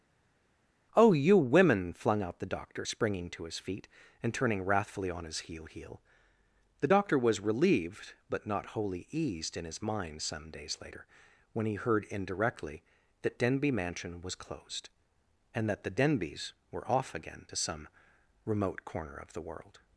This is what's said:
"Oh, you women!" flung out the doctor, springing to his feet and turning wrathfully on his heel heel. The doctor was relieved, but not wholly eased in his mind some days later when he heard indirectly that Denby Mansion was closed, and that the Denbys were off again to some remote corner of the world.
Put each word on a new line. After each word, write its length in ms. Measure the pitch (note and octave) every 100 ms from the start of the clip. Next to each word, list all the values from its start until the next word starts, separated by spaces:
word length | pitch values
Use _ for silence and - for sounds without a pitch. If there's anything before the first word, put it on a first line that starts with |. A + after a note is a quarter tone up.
| _ _ _ _ _ _ _ _ _ -
"Oh, 160 | A#3
you 260 | D#3 D3 G3+
women!" 560 | B2+ D3+ F#3 G#2 F2
flung 260 | - A#2 G#2
out 200 | F2+ -
the 60 | F#2+
doctor, 380 | D#2+ - -
springing 460 | G2+ - A2 F#2+ F2
to 120 | -
his 140 | D#2+ -
feet 320 | - F#2+ - - - _
and 120 | A#2+
turning 280 | - B2+ G2+
wrathfully 480 | F#2 G2+ G#2 - F#2
on 160 | E2+ D#2+
his 140 | -
heel 260 | - D#2+ E2
heel. 360 | - - - _ _ _ _ _ _ _ _
The 80 | C#3+
doctor 320 | G3 G3+ C#3+
was 220 | A#2 G2+
relieved, 720 | G2 A2 F#3 C3 E2+ G2 - - _
but 160 | - G#2+
not 220 | G2+ -
wholly 400 | A2+ G#2 F2+ -
eased 480 | D3+ D#3 E2 D#2 F#2+
in 80 | E2
his 160 | E2
mind 400 | G#2+ G#2+ E2 D2+
some 300 | - D#2+ D#2+
days 260 | D2+ D2 -
later 280 | D#2+ - - - - _ _
when 120 | A2+ A2
he 100 | G2+
heard 280 | A#2+ G#2+ G#2
indirectly 800 | G2+ F#2 F#2 A#2 - D2+ D2+ _ _ _ _
that 160 | A#2 -
Denby 320 | B2 C3+ C#3+
Mansion 500 | A2+ F2 F2 F2+ F2
was 140 | F2+ -
closed, 540 | - C#2+ - - - _ _ _ _ _ _ A#2
and 120 | A2
that 140 | F#2+
the 100 | G2+
Denbys 600 | F#2+ C#3+ C3+ D#2 C#2 - _ _
were 180 | F2 -
off 280 | B2+ - E2
again 320 | - - -
to 80 |
some 320 | - - D#2+ - _ _ _ _ _
remote 380 | - G#2 F#2+ -
corner 320 | - F#2 D2+
of 160 | C#2+ -
the 100 | F2
world. 380 | E2 D#2+ - - _